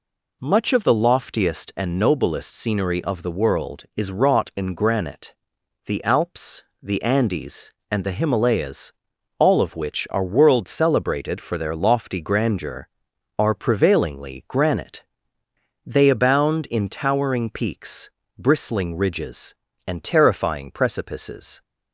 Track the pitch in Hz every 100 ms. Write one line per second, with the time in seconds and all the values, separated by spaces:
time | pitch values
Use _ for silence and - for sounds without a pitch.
0 | _ _ _ _ 131 202 - 254 143 113
1 | 117 127 - - 90 80 - - 92 87
2 | 110 147 104 76 - - 113 104 92 87
3 | - 87 90 85 110 87 67 71 - -
4 | 98 95 139 123 - - 92 87 107 113
5 | 80 - - _ _ _ _ _ - 104
6 | 104 131 170 - - - _ _ - 101
7 | 117 135 117 87 67 - - _ _ 104
8 | 92 92 156 117 123 104 69 67 - _
9 | _ _ _ _ 170 175 90 82 76 -
10 | - 98 92 107 151 127 95 - 160 135
11 | 87 73 78 87 - 85 78 80 98 120
12 | - 92 78 104 113 98 76 64 - _
13 | _ _ _ - 107 107 - 104 165 196
14 | 87 69 69 65 _ 127 151 110 - -
15 | _ _ _ _ _ _ _ _ - 120
16 | 139 120 127 139 147 160 151 117 98 -
17 | 139 139 139 127 113 - 110 - - -
18 | - _ _ - 90 156 - 107 87 82
19 | 98 85 71 - - _ _ _ - 87
20 | - 160 143 - 87 73 69 - 127 -
21 | - - - 53 - - _ _ _